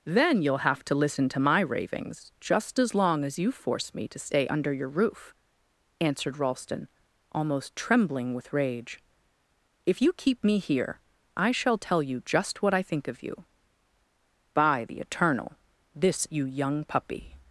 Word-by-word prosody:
"Then 245 - +4
you'll 140 -2 +1
have - - +2
to 145 - 0
listen 140 -2 +2
to 135 - -4
my 145 +3 +6
ravings - - -4
just - - 0
as 245 -5 +2
long 170 -7 +3
as 140 0 -5
you 190 +8 +1
force 275 - -4
me - - -6
to - - -14
stay 140 -3 +1
under 145 +1 -1
your 135 -1 -4
roof," 195 +11 -1 0.6
answered 145 -3 -1
Ralston, 130 -2 -3 0.4
almost 150 -3 -3
trembling 140 - +2
with 125 +2 -9
rage. 125 -5 -2 0.9
"If 185 +3 +2
you 315 +7 +6
keep 265 -8 0
me 210 0 +4
here, 150 -9 -2 0.4
I 220 - +4
shall 250 -2 +2
tell 175 -4 +1
you 130 -4 -4
just 175 +6 0
what 200 -1 +4
I 190 - +4
think 160 -7 -5
of 130 0 -7
you" - - -10 1.1
"By 150 -6 +4
the - - -11
Eternal - - 0 0.4
this 185 +3 +1
you 150 -3 -1
young 140 +3 -2
puppy! 65 - -5
150 Hz, 165 wpm, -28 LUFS, 135-190 Hz, 1.1 s, my